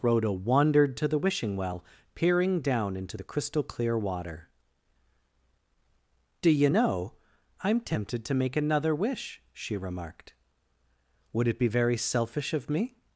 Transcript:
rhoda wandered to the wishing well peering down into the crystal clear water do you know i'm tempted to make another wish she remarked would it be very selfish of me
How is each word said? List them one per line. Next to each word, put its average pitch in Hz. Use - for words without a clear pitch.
rhoda 117
wandered 135
to 151
the 147
wishing 143
well 92
peering 180
down 113
into 95
the -
crystal -
clear 117
water 90
do 170
you 143
know 139
i'm 226
tempted 117
to 139
make 131
another 151
wish -
she -
remarked 90
would 120
it 113
be 120
very 120
selfish 120
of 143
me 175